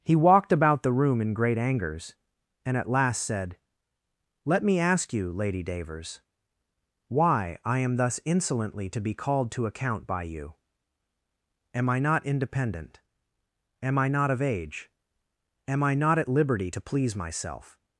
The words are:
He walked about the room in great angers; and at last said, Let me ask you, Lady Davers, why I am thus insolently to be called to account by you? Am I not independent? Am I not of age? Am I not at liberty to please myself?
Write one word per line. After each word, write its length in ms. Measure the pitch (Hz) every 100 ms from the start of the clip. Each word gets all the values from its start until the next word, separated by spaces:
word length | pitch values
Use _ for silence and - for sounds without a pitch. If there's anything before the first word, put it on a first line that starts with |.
He 120 | -
walked 360 | 160 170 196 -
about 320 | 165 151 147
the 80 | 131
room 300 | 123 143 120
in 120 | 110
great 240 | 104 117 117
angers; 580 | 123 131 85 80 - - _ _ _ _
and 100 | 127
at 140 | 127 107
last 340 | 131 127 113
said, 340 | - 104 92 90 _ _ _ _ _ _ _ _
Let 180 | 139 190
me 160 | 202 185
ask 340 | 170 180 -
you, 180 | 113 90
Lady 320 | 87 104 92
Davers, 580 | 87 87 80 80 82 - _ _ _ _ _ _ _ _ _
why 500 | 120 170 131 90 80
I 140 | 113 131
am 180 | 127 123
thus 220 | 123 120
insolently 640 | 151 180 - 127 107 101 95
to 120 | 120
be 120 | 104
called 380 | 104 - 139 120
to 140 | -
account 420 | 110 - 135 104
by 180 | - 92
you? 320 | 85 78 73 - _ _ _ _ _ _ _ _ _ _ _
Am 160 | 127 127
I 100 | 127
not 260 | 147 156
independent? 760 | 143 139 131 135 123 85 76 - _ _ _ _ _ _ _ _
Am 160 | 131 139
I 100 | 135
not 240 | 143 143
of 100 | 127
age? 480 | 143 101 78 - - _ _ _ _ _ _ _ -
Am 160 | 139
I 120 | 143
not 240 | 139 151 165
at 100 | 135
liberty 420 | 131 147 110 92
to 100 | 92
please 360 | - 143 127 101
myself? 640 | 82 - 87 64 - _ _